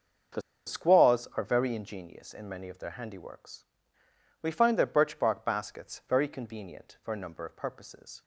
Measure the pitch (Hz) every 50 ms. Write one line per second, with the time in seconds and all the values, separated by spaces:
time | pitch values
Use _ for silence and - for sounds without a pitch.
0 | _ _ _ _ _ _ - 107 - _ _ _ _ - - - - 165 185 180
1 | 147 123 123 117 - - - - 101 - 123 123 131 127 117 110 101 - 104 95
2 | 87 85 80 - - - - - 107 101 95 92 95 92 90 - - 87 82 113
3 | 120 113 104 92 80 57 - _ - - - - _ _ _ _ _ _ _ _
4 | _ _ _ _ _ _ _ _ - 160 156 - 233 233 233 185 143 120 - 151
5 | 151 151 - _ 127 113 104 - _ 117 104 104 104 - _ - 90 - - -
6 | _ _ 127 131 147 143 - 139 123 107 113 107 101 90 76 - - - - _
7 | _ - 110 104 95 85 - - 82 80 _ - - 131 - - - - - -
8 | - - - - _